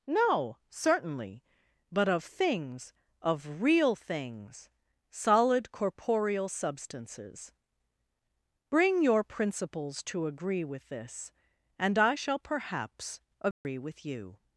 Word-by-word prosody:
No, 440 +11 +2
certainly, 135 - -1 0.5
but 200 0 +3
of 175 -3 +2
things, 160 - -2 0.3
of 150 +1 -2
real 290 -4 +6
things, 125 - -9 0.4
solid 235 +3 +4
corporeal 205 -1 0
substances. 140 - -8 1.2
Bring 355 +3 +5
your 225 -7 +5
principles 180 -10 -4
to 165 -4 -3
agree 175 +4 -3
with 140 -3 -10
this, 115 +2 -10 0.5
and 195 +3 +2
I 220 +5 +6
shall 280 -1 -1
perhaps 295 +1 -6 0.2
agree 140 -10 -3
with 155 +5 -11
you. 105 -10 -9
190 Hz, 105 wpm, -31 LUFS, 140-235 Hz, 1.2 s, real